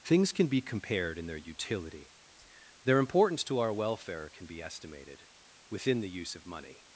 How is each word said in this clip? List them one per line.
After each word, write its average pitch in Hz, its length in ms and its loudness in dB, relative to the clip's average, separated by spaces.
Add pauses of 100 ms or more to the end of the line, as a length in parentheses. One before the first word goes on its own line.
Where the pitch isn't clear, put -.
Things 185 300 4
can 175 140 4
be 131 140 2
compared 90 580 -2
in 85 80 -8
their 80 100 -6
utility, 80 760 -8 (680)
their 131 140 6
importance 170 480 4
to 127 140 0
our 113 120 2
welfare 104 580 -2
can - 180 -14
be 82 140 -10
estimated, 73 640 -14 (420)
within 117 320 0
the 98 80 -4
use 90 260 -8
of 80 100 -18
money. 71 500 -12